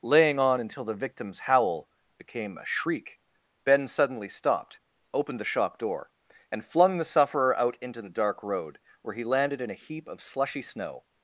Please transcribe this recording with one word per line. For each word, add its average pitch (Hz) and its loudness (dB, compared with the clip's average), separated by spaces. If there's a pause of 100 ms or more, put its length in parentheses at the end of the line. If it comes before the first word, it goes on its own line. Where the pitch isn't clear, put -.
Laying 147 6
on 131 4
until 117 -8
the 107 -4
victim's 104 -8
howl 104 2 (260)
became 104 -10
a - -16
shriek, - -6 (460)
Ben 139 6
suddenly 123 0
stopped, - -2 (320)
opened 127 -4
the - -4
shop 101 0
door, 92 -4 (400)
and 107 -6
flung 185 4
the 170 -2
sufferer 139 2
out 123 0
into 120 -10
the 101 -12
dark 104 -2
road, 90 -4 (220)
where 101 -8
he 113 -6
landed 135 0
in 120 -6
a 95 -10
heap 156 -12
of - -12
slushy 135 -4
snow. 80 -10 (200)